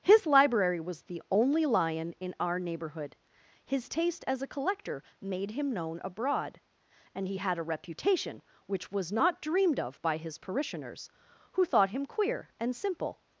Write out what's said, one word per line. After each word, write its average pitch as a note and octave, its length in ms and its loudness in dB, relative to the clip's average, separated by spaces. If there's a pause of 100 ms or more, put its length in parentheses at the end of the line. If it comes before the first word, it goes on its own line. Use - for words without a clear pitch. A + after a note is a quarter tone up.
His G#4+ 240 8
library A#3 540 4
was E3 240 -6
the F3 180 -8 (100)
only C4+ 340 4
lion E3 540 2
in F#3 200 -4
our F3 200 0
neighborhood. D#3+ 560 -6 (500)
His C4+ 220 -2
taste E4+ 400 -2
as C4 140 -2
a C4+ 60 -6
collector C4+ 560 -4 (180)
made G3 300 -4
him C#4 200 -4
known E3 320 -4
abroad, G3 560 -4 (560)
and F#3+ 120 -4
he F#3+ 100 -4
had F#3 200 -2
a E3+ 60 -4
reputation D#3 800 -2 (240)
which - 260 -6
was F#3 200 -2
not A#3 300 0
dreamed D#4+ 380 2
of C3+ 220 -6
by D#3+ 160 0
his D#3+ 200 -8
parishioners, D#3 720 -6 (440)
who F#4 120 4
thought G3 260 4
him C4+ 140 -4
queer C#4 440 -2 (100)
and A#3+ 160 -2
simple. A3+ 460 -4 (180)